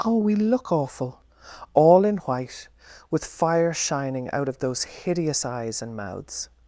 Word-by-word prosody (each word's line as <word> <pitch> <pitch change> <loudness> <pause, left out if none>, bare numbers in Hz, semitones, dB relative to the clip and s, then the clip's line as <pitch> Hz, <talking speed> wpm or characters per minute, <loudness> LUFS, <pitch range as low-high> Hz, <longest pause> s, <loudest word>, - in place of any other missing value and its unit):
Oh, 225 0 +2
we 210 -1 +2
look 220 +4 +1
awful, 135 -5 -2 0.6
all 170 +7 +9
in 210 -1 +2
white, 130 -9 -6 0.4
with 160 - -1
fire 165 0 +1
shining 135 -5 -2
out 140 -1 -2
of 135 0 -6
those 130 -2 -1
hideous 170 -7 -2
eyes 115 -2 -5
and 115 0 -10
mouths. 100 -4 -8
145 Hz, 155 wpm, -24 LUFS, 125-175 Hz, 0.6 s, all